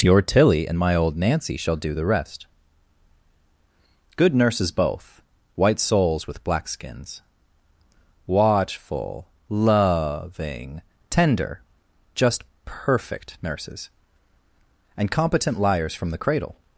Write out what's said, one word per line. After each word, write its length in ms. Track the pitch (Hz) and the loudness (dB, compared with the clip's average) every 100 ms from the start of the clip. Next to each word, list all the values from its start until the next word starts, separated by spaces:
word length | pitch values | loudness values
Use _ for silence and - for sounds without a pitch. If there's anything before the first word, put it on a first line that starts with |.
"Your 180 | 92 98 | 6 6
Tilly 460 | 98 123 147 80 80 | 6 4 6 4 0
and 120 | 82 | -2
my 160 | 90 | 2
old 200 | 87 82 | 2 0
Nancy 420 | 80 95 156 - 69 | 0 -2 -2 -4 -6
shall 180 | - | -4
do 180 | 80 78 | -4 -4
the 120 | 76 | -4
rest 420 | 85 107 - - - _ _ _ _ _ _ _ _ _ _ _ _ _ _ _ _ - | -2 -2 -4 -16 -20 _ _ _ _ _ _ _ _ _ _ _ _ _ _ _ _ 0
good 160 | 180 | 2
nurses 360 | 131 120 - 87 | 4 2 2 -2
both, 500 | - 80 50 - _ _ _ _ | 0 0 -2 -14 _ _ _ _
white 240 | - 98 110 | 0 2 2
souls 480 | - 104 90 78 - | 0 2 2 0 -6
with 160 | - | -10
black 240 | - 80 - | -4 -4 -4
skins, 560 | - 65 58 69 - _ _ _ _ _ _ _ _ _ _ | -14 -14 -16 -16 -18 _ _ _ _ _ _ _ _ _ _
watchful, 1000 | - 95 110 101 95 - _ 71 50 50 - _ _ | -2 2 4 4 0 -6 _ -8 -6 -10 -16 _ _
loving, 1300 | 107 110 107 95 85 76 73 85 - 78 62 67 78 _ _ _ | 0 4 4 4 2 -2 -6 -10 -10 -8 -8 -12 -16 _ _ _
tender 540 | - 170 117 - - _ _ _ _ _ | 2 2 2 -2 -8 _ _ _ _ _
just 300 | - 123 - - _ | 0 0 0 -12 _
perfect 760 | - - - 123 - 104 - - | -18 -8 -2 -2 -2 -14 -14 -10
nurses! 480 | 85 73 - 73 - _ _ _ _ _ _ _ _ _ _ | -8 -8 -12 -16 -18 _ _ _ _ _ _ _ _ _ _
and 160 | - 104 | -6 -2
competent 480 | - 165 165 - 104 | 0 0 0 -2 0
liars 360 | 101 92 80 | 0 0 -2
from 160 | - 87 | -6 -6
the 60 | 80 | -4
cradle... 380 | - 151 82 - _ | -2 -2 -6 -14 _